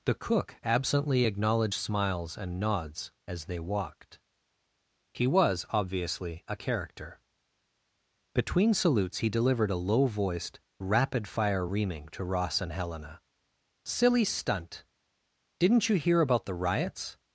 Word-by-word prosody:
The - - +3
cook - - -1
absently 130 +2 +2
acknowledged 110 0 +1
smiles 95 -6 -2
and 90 -3 -6
nods 95 -8 -3 0.2
as 85 -4 -7
they 90 0 -6
walked. 90 -1 -6 0.9
He 125 - 0
was, 130 - +3
obviously, 90 -4 -2
a - - -4
character. - - -6 1.1
Between 210 +5 +3
salutes 105 - +2
he 110 - +1
delivered 115 -1 +2
a - - 0
low 105 +10 +2
voiced, 100 -8 -3 0.2
rapid 110 +3 +1
fire 100 -4 0
reaming 90 -5 -3
to 95 - -7
Ross 90 -1 0
and 85 -4 -6
Helena. 85 -4 -7 0.6
"Silly 245 -1 +4
stunt. 85 - -2 0.7
Didn't 225 +5 +5
you 215 - +3
hear 170 0 +3
about 125 -7 +3
the 95 - -5
riots? 90 +1 -2
100 Hz, 130 wpm, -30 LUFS, 90-125 Hz, 1.1 s, Didn't